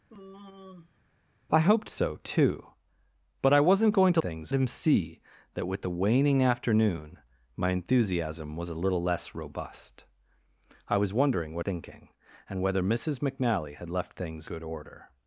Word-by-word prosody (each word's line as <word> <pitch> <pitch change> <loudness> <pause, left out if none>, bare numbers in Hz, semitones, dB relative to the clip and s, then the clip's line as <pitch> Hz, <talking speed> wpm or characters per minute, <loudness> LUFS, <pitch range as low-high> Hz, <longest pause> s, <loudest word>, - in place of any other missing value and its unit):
I 160 - +7
hoped 210 +7 +3
so, - - -1
too, - - +1 0.8
but 135 +1 +4
I 145 - +8
wasn't 195 +8 +5
going 190 -2 +6
to 165 - +3
things 80 - -6
him 130 -1 +2
see 95 - +2 0.4
that - - -3
with 95 +2 -4
the 90 - -3
waning 130 +10 +3
afternoon 110 -10 +1 0.4
my 90 0 0
enthusiasm 85 -7 -1
was 85 +1 -5
a 80 - -6
little 90 +1 0
less 90 -1 -2
robust. - - -10 0.8
I 105 - +2
was 100 -1 0
wondering 100 - 0
what 85 - -4
Thinking, 85 -2 -7 0.4
and 95 - -4
whether 95 0 0
Missus 120 - 0
McNally 120 - -1
had 85 +1 -11
left 90 0 -4
things 80 -3 -8
good 80 - -8
order. 80 -1 -11
95 Hz, 150 wpm, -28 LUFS, 85-130 Hz, 0.8 s, I